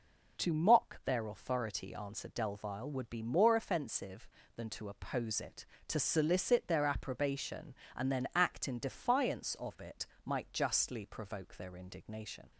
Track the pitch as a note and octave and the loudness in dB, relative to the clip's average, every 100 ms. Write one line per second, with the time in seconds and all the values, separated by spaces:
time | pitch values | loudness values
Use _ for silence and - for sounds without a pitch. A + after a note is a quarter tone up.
0 | _ - _ - F3 D#3 F3 A#3 - - | _ -20 _ -2 0 4 8 8 6 -6
1 | - B2 A2 G2+ - B2+ A2+ - G2 - | -2 0 -2 -8 -2 -2 0 -4 -8 -8
2 | G2+ - G#2+ - A2 G2+ G#2+ G2+ B2+ C3+ | -8 -8 -8 -2 -2 -2 -4 -4 -4 -4
3 | B2 A#2 A2+ D#3 A3 A3+ - E3+ C#3 - | -4 -4 2 6 6 6 2 -2 -2 -6
4 | G2 G2 - - - - A2+ - G#2 - | -8 -10 -14 -20 -16 -8 -8 -6 -8 -8
5 | - C3 A#2 - D#2+ - - - - D#3 | -4 -2 -2 -4 -6 -12 -18 -20 -4 -2
6 | - E3 D#3 F3+ - B3 - D#3+ D3 C#3 | 2 2 4 2 4 2 4 2 4 0
7 | - B2+ C#3+ C#3 - F#2+ - - - - | -4 0 0 0 -4 -6 -10 -16 -14 -2
8 | C3 C3 B2+ F3+ F3 - - B2 C3+ - | 0 2 0 2 2 2 -4 -2 -4 -2
9 | - B3+ A#3 A#2 - - A#2 - F2 - | 2 4 2 -2 -6 -6 -8 -8 -14 -10
10 | - - - C3+ - - C3+ - - A#2+ | -14 -10 -2 -2 -2 -2 2 2 0 -4
11 | G2 - G#2 G2+ F#2 - F#2 F2+ F#2 F2+ | -6 -10 -6 -8 -8 -10 -10 -8 -10 -10
12 | - A2 G#2 - - | -8 -8 -8 -12 -14